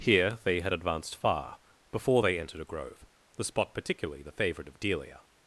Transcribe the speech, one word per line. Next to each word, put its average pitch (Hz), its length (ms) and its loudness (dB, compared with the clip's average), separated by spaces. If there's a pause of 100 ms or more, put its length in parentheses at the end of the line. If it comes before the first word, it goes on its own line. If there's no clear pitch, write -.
Here 104 420 4
they 90 180 2
had 95 120 0
advanced 82 460 -2
far, 76 400 -2 (340)
before 120 320 2
they 92 160 2
entered 80 240 -8
a 78 40 -8
grove, 71 380 -10 (320)
the 113 80 -6
spot - 300 -2
particularly 73 480 -6
the 71 100 -14
favourite 85 360 -2
of - 120 -20
Delia. 82 420 -4 (240)